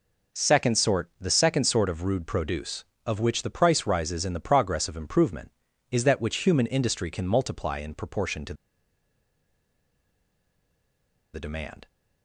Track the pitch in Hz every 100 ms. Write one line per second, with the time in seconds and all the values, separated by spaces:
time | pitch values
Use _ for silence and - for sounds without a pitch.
0 | _ _ _ - - 143 127 110 - 92
1 | 85 _ 92 - 160 160 123 117 95 80
2 | 92 95 82 92 76 82 - - - _
3 | - 101 117 - 107 - 170 156 - 87
4 | 80 85 95 87 - 139 95 78 - 80
5 | 76 170 151 73 - _ _ _ _ 123
6 | 123 135 110 - 190 160 117 135 117 -
7 | 87 - 92 117 - 87 80 73 76 76
8 | - - 90 78 71 73 _ _ _ _
9 | _ _ _ _ _ _ _ _ _ _
10 | _ _ _ _ _ _ _ _ _ _
11 | _ _ _ 78 76 78 76 - - _
12 | _ _